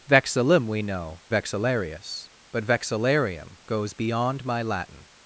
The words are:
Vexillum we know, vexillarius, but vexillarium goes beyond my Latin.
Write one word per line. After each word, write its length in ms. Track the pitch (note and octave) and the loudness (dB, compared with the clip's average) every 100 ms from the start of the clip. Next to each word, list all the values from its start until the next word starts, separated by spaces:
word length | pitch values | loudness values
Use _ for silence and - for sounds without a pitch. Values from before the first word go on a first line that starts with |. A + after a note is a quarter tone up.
| - | 6
Vexillum 600 | C#3 - B2+ B2 F3 A2+ | 4 6 2 4 4 4
we 140 | G#2+ | -2
know, 400 | G#2 F#2+ D#2+ D#2+ - | -2 -4 -6 -12 -2
vexillarius, 1000 | G#2+ - G2+ A#2+ A#2+ F2 D#2 - - - - - | -2 0 -2 0 0 -2 -8 -12 -14 -14 -20 -6
but 140 | A#2 | -6
vexillarium 920 | G#2+ A#2+ - A2 A#2+ D3 A2+ E2 E2+ F#2 - | 0 0 0 0 2 2 0 -4 -12 -18 -4
goes 260 | A2 G#2 | -2 -2
beyond 500 | - A2+ A#2 B2 C3+ | -2 -2 0 -2 -2
my 180 | B2 A#2 | -4 -2
Latin. 440 | A2+ G2 F2+ C2+ - - | -2 -4 -6 -12 -20 -20